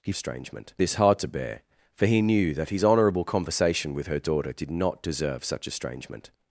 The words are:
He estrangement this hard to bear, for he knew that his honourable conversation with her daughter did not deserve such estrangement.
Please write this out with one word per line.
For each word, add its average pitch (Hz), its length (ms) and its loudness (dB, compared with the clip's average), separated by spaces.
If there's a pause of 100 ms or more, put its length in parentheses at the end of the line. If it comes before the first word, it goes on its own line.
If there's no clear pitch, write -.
He 98 100 -4
estrangement 62 680 -8
this 90 160 2
hard 101 240 6
to - 80 -4
bear, 60 360 -8 (320)
for 104 100 4
he 110 160 4
knew 104 320 4
that 80 160 -4
his 98 160 0
honourable 107 400 4
conversation 85 680 0
with 71 140 -6
her 73 120 -4
daughter 73 340 -2
did 71 160 -8
not 87 320 -2
deserve 71 420 -4
such - 240 -8
estrangement. - 640 -12 (220)